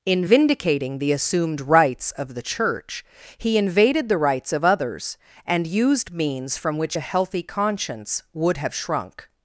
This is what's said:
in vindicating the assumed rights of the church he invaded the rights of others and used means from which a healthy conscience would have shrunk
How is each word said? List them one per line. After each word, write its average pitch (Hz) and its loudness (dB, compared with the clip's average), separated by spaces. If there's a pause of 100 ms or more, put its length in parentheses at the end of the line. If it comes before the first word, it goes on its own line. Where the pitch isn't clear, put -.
in 185 0
vindicating 170 2
the 143 2
assumed 160 0
rights 139 4
of 127 -10
the 120 -8
church - -6 (320)
he 220 0
invaded 214 4
the 202 2
rights 139 0
of 151 0
others 147 0 (260)
and 170 0
used 226 0
means 135 -4
from 151 -4
which 156 -4
a 165 -2
healthy 185 -2
conscience 196 -4 (120)
would 160 0
have 139 -4
shrunk - -6 (160)